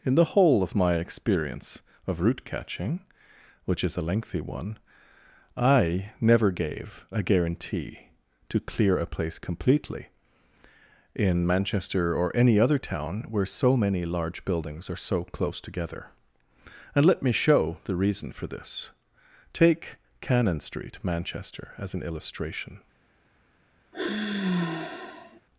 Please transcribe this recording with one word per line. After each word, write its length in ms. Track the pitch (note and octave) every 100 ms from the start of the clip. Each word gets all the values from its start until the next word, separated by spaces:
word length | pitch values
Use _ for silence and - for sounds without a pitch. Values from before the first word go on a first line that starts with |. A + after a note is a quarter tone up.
In 120 | C#3
the 180 | C#3+ E3
whole 300 | G#3 F3+ A2+
of 100 | F2+
my 220 | G2+ F2+
experience 880 | E2+ E2+ - - F2+ D2 - - - _ _ -
of 140 | E2+
Root 220 | F#2+ C3+
catching, 600 | - A1+ - - F#2 F3 _ _ _ - - _
which 180 | - F2+
is 140 | F2 F2+
a 40 |
lengthy 400 | E2 G2 - E2
one, 380 | - - G#2 A2 _ _ _ - - _ _
I 580 | - B2 C#3 E2+ F2+ G2+ -
never 300 | A2+ A#2 G#2+
gave 560 | F2 D#2+ - - - -
a 100 | G#2+
guarantee 880 | F#2 F#2+ E2+ E2+ - F#2 A#1 - - _ _ _ _
to 100 | A2
clear 380 | - - G2+ E2+
a 80 |
place 320 | E2+ - E2 -
completely, 720 | - E2+ - C#3+ - - - _ _ _ _ _ - _ _ _ _
in 320 | - G2 F2
Manchester 720 | F2 F#2 G2 G2+ - F#2+ E2+
or 200 | D#2 F2
any 240 | - B2 G#2
other 200 | B2+ C#3+
town 460 | - D#2+ D2+ G2+ G#2
where 160 | G#2+
so 320 | F#2+ - B2+ C3
many 260 | G2+ F#2+
large 400 | E2+ F2 E2 -
buildings 460 | - F2 D#2+ D2+ -
are 60 |
so 280 | F2 - F#2
close 380 | E2+ - D2+ -
together. 480 | - F2 E2 - - _ _ _ _ _ - - -
And 100 | D3
let 160 | D#3 -
me 100 | B2+
show 460 | A2+ - C#3+ D#2+ F2
the 120 | -
reason 360 | F2+ G2 G2 C2
for 160 | - -
this. 420 | - - - - _ _ _ _ - _
Take 440 | - E3+ D#3+ - - _ _
Cannon 420 | - B2 A2+ D#2
Street, 360 | - - - -
Manchester, 680 | F#2+ E2+ - - - - - -
as 160 | G2
an 80 | F#2
illustration. 800 | E2 D#2+ - - D#2 - - E2+ _ _ _ _ _ _ _ _ _ _ _ - - G#3+ G#3 G3+ F#3+ F3+ E3+ E3 D#3+ - - - - - _